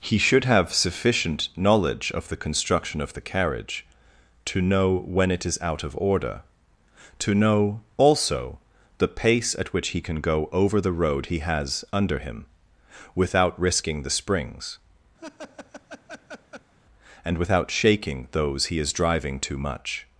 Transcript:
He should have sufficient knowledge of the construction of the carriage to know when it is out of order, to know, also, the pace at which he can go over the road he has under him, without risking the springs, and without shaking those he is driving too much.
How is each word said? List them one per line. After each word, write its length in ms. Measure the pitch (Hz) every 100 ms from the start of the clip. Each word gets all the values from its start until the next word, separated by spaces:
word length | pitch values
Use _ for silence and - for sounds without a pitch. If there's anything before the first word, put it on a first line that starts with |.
He 140 | - 107
should 280 | - 135
have 280 | 127 107 87
sufficient 760 | - 90 - 120 - 87 76 -
knowledge 560 | - 98 110 80 55 -
of 140 | 85 -
the 80 |
construction 640 | 82 - 76 - 87 - 76
of 120 | 71
the 80 | -
carriage 640 | - 98 87 58 52 - - _ _ _ _ _
to 140 | - 95
know 440 | 92 98 95 92
when 240 | - 90 92
it 160 | 90
is 140 | 87 -
out 220 | 85 76
of 120 | 73
order, 460 | - 98 95 62 50 - _ _ _ _ _ - -
to 160 | -
know, 460 | 101 107 107 104 110 _ -
also, 600 | 139 151 - 65 64 71 _ _ _ _
the 100 | 90
pace 480 | - 113 120 117 -
at 140 | 92
which 160 | 92 -
he 120 | 87
can 180 | - 78
go 300 | 82 78 78
over 300 | 90 98 104
the 100 | 95
road 360 | 85 80 69 -
he 120 | 85
has 460 | 80 78 71 - -
under 240 | 101 98 69
him, 300 | - 57 - _ _ _ _ - -
without 440 | - 90 92 90 -
risking 420 | 87 - - 76
the 80 | 67
springs, 680 | - - 95 62 62 - - _ _ _ _ 320 _ 302 - - - _ 311 _ 311 _ 302 _ 247 _ _ _ _ - -
and 140 | 85 85
without 320 | 87 92 -
shaking 560 | - 110 107 82 65 64
those 340 | 80 73 69
he 120 | - 82
is 140 | 73
driving 480 | - 85 82 76 67
too 180 | - 67
much. 480 | 71 62 - - -